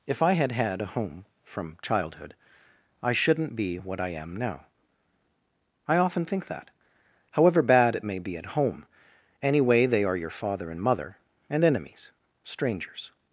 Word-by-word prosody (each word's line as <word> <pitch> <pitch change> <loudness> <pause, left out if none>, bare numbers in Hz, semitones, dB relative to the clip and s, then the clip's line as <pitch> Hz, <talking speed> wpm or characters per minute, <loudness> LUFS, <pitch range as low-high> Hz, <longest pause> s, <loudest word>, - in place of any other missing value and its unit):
If 140 - -3
I 170 +3 +6
had 145 -8 +1
had 115 -5 -2
a - - -3
home 90 +1 -6 0.2
from 80 -5 -10
childhood, - - -3 0.7
I 120 0 +1
shouldn't 160 +1 +2
be 95 -6 -3
what 95 +1 -7
I 90 - -2
am 85 +1 -9
now. 110 - -6 1.2
I 155 +3 +3
often 180 -1 +2
think 190 +2 -4
that. - - -10 0.6
However 165 +1 +6
bad 125 -3 +6
it - - -4
may 100 -3 -5
be 90 -1 -7
at 80 - -12
home, - - -1 0.6
anyway 130 -3 +5
they 105 -5 +2
are 90 -1 0
your 80 -2 -7
father 100 -6 -5
and 85 +2 -10
mother, 125 +4 -1 0.3
and 150 +4 +2
enemies, 155 -6 0 0.3
strangers. - - -5
120 Hz, 160 wpm, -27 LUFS, 90-150 Hz, 1.2 s, I